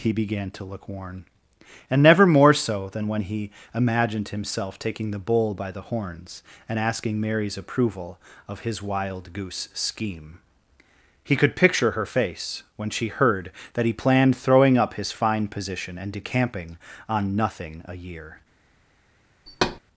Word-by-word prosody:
He 110 Hz, -2 st, 0 dB
began 105 Hz, -2 st, -3 dB
to 110 Hz, 0 st, -12 dB
look 95 Hz, +1 st, -14 dB
worn. 95 Hz, -2 st, -12 dB, 0.6 s
And 130 Hz, +2 st, +3 dB
never 165 Hz, +6 st, +10 dB
more 150 Hz, -4 st, +8 dB
so 105 Hz, -10 st, -2 dB
than 105 Hz, +1 st, -5 dB
when 105 Hz, 0 st, -2 dB
he 105 Hz, +1 st, -7 dB, 0.2 s
imagined 115 Hz, -3 st, 0 dB
himself 95 Hz, -2 st, -6 dB
taking 110 Hz, -1 st, -5 dB
the 105 Hz, -, -6 dB
bull 110 Hz, +2 st, 0 dB
by 100 Hz, 0 st, -8 dB
the 95 Hz, 0 st, -12 dB
horns 90 Hz, -7 st, -8 dB, 0.3 s
and 110 Hz, 0 st, -3 dB
asking 110 Hz, -1 st, -2 dB
Mary's 110 Hz, -2 st, -3 dB
approval 95 Hz, -5 st, -3 dB, 0.3 s
of 100 Hz, 0 st, -11 dB
his 115 Hz, -4 st, -5 dB
wild 95 Hz, -3 st, -6 dB
goose 95 Hz, -2 st, -7 dB
scheme. 85 Hz, -6 st, -6 dB, 0.8 s
He -, -, +2 dB
could -, -, +3 dB
picture -, -, +5 dB
her -, -, -3 dB
face, -, -, -3 dB
when 105 Hz, 0 st, -6 dB
she 115 Hz, +1 st, -3 dB
heard 95 Hz, -2 st, +1 dB, 0.2 s
that 120 Hz, -, 0 dB
he 115 Hz, -, +1 dB
planned 130 Hz, 0 st, +4 dB
throwing 130 Hz, +1 st, +6 dB
up 125 Hz, -, +2 dB
his 105 Hz, -, -4 dB
fine 110 Hz, -2 st, 0 dB
position 95 Hz, -3 st, -8 dB
and 100 Hz, +2 st, -8 dB
decamping 100 Hz, -5 st, -4 dB, 0.3 s
on 100 Hz, -3 st, -2 dB
nothing 90 Hz, -6 st, -4 dB
a 90 Hz, -, -12 dB
year. 85 Hz, -3 st, -15 dB
105 Hz, 155 wpm, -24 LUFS, 95-115 Hz, 0.8 s, never